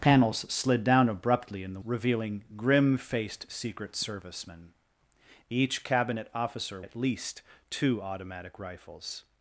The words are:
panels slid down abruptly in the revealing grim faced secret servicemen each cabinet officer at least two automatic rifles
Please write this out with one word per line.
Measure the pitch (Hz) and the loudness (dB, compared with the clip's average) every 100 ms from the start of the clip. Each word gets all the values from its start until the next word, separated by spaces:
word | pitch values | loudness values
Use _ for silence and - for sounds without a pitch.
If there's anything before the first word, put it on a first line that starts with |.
panels | 147 139 113 - - | 8 8 6 0 -6
slid | - 131 120 | -4 0 2
down | 107 131 120 | 6 6 6
abruptly | 98 120 123 - 98 | 2 2 2 0 -10
in | 92 | -8
the | 95 | -10
revealing | 107 120 120 117 110 104 104 | -6 -2 0 0 -2 -8 -10
grim | 107 120 139 139 131 | -4 4 6 6 2
faced | - 120 104 - - | -2 -4 -4 -10 -14
secret | - 117 98 104 | -8 -8 -8 -10
servicemen | - - 101 90 - - 85 85 _ _ _ _ _ _ - _ | -8 -8 -8 -10 -14 -14 -16 -20 _ _ _ _ _ _ -20 _
each | 120 131 - | 0 0 0
cabinet | - 127 120 113 107 | 0 2 2 -2 -6
officer | 117 120 113 - 98 | -4 -4 -6 -10 -10
at | 95 117 | -12 -4
least | 131 107 - - _ - _ | -2 -2 -8 -14 _ -20 _
two | - 143 110 | -2 0 0
automatic | 95 95 92 92 90 - | -4 -8 -8 -12 -14 -12
rifles | 92 90 - 80 - - _ _ | -12 -12 -16 -14 -14 -14 _ _